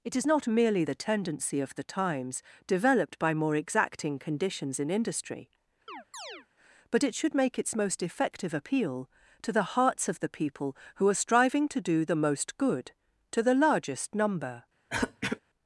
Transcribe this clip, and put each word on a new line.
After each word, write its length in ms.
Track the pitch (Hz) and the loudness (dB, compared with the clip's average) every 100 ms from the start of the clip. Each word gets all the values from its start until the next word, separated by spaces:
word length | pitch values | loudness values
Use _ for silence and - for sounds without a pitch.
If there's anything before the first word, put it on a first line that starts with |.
It 120 | - | -2
is 100 | 254 | 0
not 220 | 285 311 - | 4 2 4
merely 360 | 220 233 196 | 4 4 4
the 140 | 151 | 0
tendency 640 | 135 - 214 180 151 - 143 | -2 0 0 0 -4 -2 -2
of 160 | 135 | -2
the 80 | - | -6
times 580 | - - 185 143 127 - - - - | -8 -2 -2 -2 -6 -10 -12 -20 -2
developed 520 | 185 247 254 156 - | 2 4 4 2 0
by 140 | 160 | 0
more 240 | 156 156 151 | 2 2 0
exacting 600 | - 220 - - 156 139 | 2 0 0 -2 -6 -6
conditions 640 | - 147 190 - 143 131 | -4 -2 -2 -4 -6 -4
in 120 | 143 | -2
industry, 600 | 202 220 - - 117 - _ _ _ - - 311 932 640 381 233 _ _ _ _ | 0 -2 -4 -8 -12 -14 _ _ _ -16 -16 -14 -14 -14 -14 -18 _ _ _ _
but 140 | 233 | 0
it 100 | 277 | 0
should 200 | - 311 | 0 -2
make 240 | 285 262 - | 0 0 -2
its 180 | - 220 | -4 -2
most 260 | 202 - | -2 -2
effective 520 | 175 - 269 - 175 | -6 -2 -4 -4 -6
appeal 560 | 147 - 269 185 127 131 _ _ _ | -6 -2 -2 -2 -4 -10 _ _ _
to 100 | - | -2
the 240 | 214 175 - | 0 0 2
hearts 320 | 254 - - | 2 2 -4
of 120 | 180 | -2
the 100 | 156 | -6
people 440 | - 151 - 139 - - - | -2 -4 -2 -8 -8 -20 0
who 120 | 196 | 2
are 120 | 196 | 2
striving 460 | - 233 254 285 294 | 4 6 6 2 0
to 140 | 254 | -2
do 240 | 175 160 156 | 0 2 2
the 100 | 160 | 2
most 400 | 151 143 - - | 2 0 -4 -2
good 360 | 269 139 - _ _ _ _ | 0 0 -6 _ _ _ _
to 100 | - | 0
the 120 | 226 | 4
largest 600 | 262 302 208 - 127 - | 4 4 2 -2 -6 -4
number. 500 | 208 214 185 131 120 _ _ _ - - _ - - _ _ | 0 0 0 -6 -10 _ _ _ -4 -4 _ -6 -6 _ _